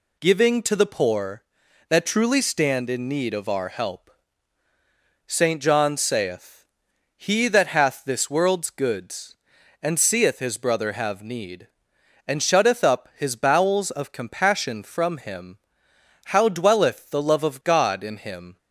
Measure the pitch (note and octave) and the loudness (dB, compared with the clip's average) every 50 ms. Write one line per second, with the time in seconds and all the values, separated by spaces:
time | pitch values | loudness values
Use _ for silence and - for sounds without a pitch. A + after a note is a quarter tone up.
0 | _ _ _ _ - F3 F#3+ F3+ A#3 A#3 A#3+ A#3+ A#3 - G#3+ F#3 G3+ G3+ - - | _ _ _ _ 2 2 4 4 4 2 2 0 -2 -2 0 0 0 -2 0 -2
1 | D3+ A#2 A2 G#2 G2 F#2+ G2+ A2 _ _ _ _ _ _ _ _ _ _ D#3+ E3+ | 0 0 0 -2 -4 -8 -10 -14 _ _ _ _ _ _ _ _ _ _ 2 2
2 | E3+ - - G#3+ A3+ A#3 C4+ C#4 - - - - D#3 C#3 C3+ B2+ B2 A#2 B2+ B2 | 2 2 0 0 2 2 2 0 0 -2 0 0 0 0 0 -2 -2 -4 -4 -4
3 | B2 B2+ C#3+ D3 C3 A2+ G#2 G#2 G2 A2 G2+ F#2+ F#2 F#2 - - A#2 G2 F2+ - | -4 -4 -4 -2 -2 -2 -4 -4 -2 -2 -2 -2 -2 -6 -6 -6 -6 -6 -6 -10
4 | _ _ _ _ _ _ _ _ _ _ _ _ _ _ _ _ _ _ _ _ | _ _ _ _ _ _ _ _ _ _ _ _ _ _ _ _ _ _ _ _
5 | _ _ _ _ _ _ - - E3+ E3 E3 D3+ C3+ D#3 D3 D3+ D3 D3 D3 C#3+ | _ _ _ _ _ _ 0 0 0 0 0 -2 0 2 2 2 2 0 -2 -4
6 | - - C3+ A2 G2+ F#2 F2+ - - - - _ _ _ _ _ _ _ _ _ | -4 -2 0 -2 -2 -2 -6 -12 -16 -20 -20 _ _ _ _ _ _ _ _ _
7 | _ _ _ _ - - G#3 A3+ A#3+ A#3+ G3 G#3 F3+ - - D#3 C#3+ C3 - - | _ _ _ _ -4 -2 0 0 2 4 4 2 2 4 2 2 2 2 0 -4
8 | _ C3+ B2+ - - - C#3+ D#3 F3 F#3 F#3 F3 D#3+ - _ - C3+ B2 G#2+ F#2 | _ -6 -4 -4 -4 -2 0 2 2 2 2 0 -4 -10 _ -2 -2 -2 -2 -4
9 | F2+ - - - - - _ _ _ _ _ _ _ _ _ _ - D3 E3+ - | -8 -14 -16 -16 -16 -18 _ _ _ _ _ _ _ _ _ _ -6 -4 0 0
10 | - - G#3+ A#3 A3+ D#3 A#2+ - C3 B2 A2 - - B2 A2+ G#2 G#2+ G#2+ G2+ A2+ | 0 2 2 4 2 2 2 0 -6 -6 -6 -4 -2 -2 0 0 -2 -4 -4 -4
11 | A#2 G#2+ G2+ F#2+ G#2 A2 B2 A#2+ G#2 F2+ F2+ F2+ - _ _ _ _ _ _ _ | -6 -6 -6 -8 -10 -10 -10 -10 -10 -10 -14 -16 -18 _ _ _ _ _ _ _
12 | _ _ _ _ _ - C#3 D3+ - - F#3 F#3 G#3 A#3+ A#3 - - D3 B2+ - | _ _ _ _ _ -6 -4 -2 0 4 4 6 6 4 2 4 2 2 2 2
13 | _ _ _ _ D3 C3+ A#2+ A2+ - C3+ C#3+ E3+ F#3+ G3 G3 G3+ G3 - - C#3+ | _ _ _ _ -6 -6 -6 -2 0 2 4 4 4 2 0 -2 -2 -4 -8 -8
14 | C#3 - - - A#2+ A2+ - - F#3 G3 G#3 - - C3+ A#2 G#2+ G2 - - - | -10 -10 -10 -12 -12 -12 -4 0 2 2 2 0 -4 -6 -8 -8 -12 -10 -4 -4
15 | E3+ F3 E3+ C3 - A2 F#2+ F2+ F2+ F#2 F#2 _ _ _ _ _ _ _ _ _ | -2 -2 -4 -6 -10 -10 -10 -10 -12 -16 -20 _ _ _ _ _ _ _ _ _
16 | _ _ _ _ _ - - G3 A3+ A3+ F3+ E3 E3 G3+ A3+ G#3+ F3 B2+ G#2+ - | _ _ _ _ _ 0 2 2 2 2 0 2 4 4 4 6 4 2 0 -2
17 | - _ - D3 D3 D3+ D#3 D3+ D#3 D#3 C3 C3+ _ F3 E3 D#3+ C3 G#2 F#2+ G2 | -12 _ -4 -2 2 2 2 2 2 -4 -4 -4 _ 2 2 4 4 2 0 -4
18 | G2 G#2+ G#2+ G#2 - G#2+ F#2+ F2 F2 F2+ F2+ _ _ _ | -8 -12 -12 -10 -10 -12 -12 -12 -14 -18 -20 _ _ _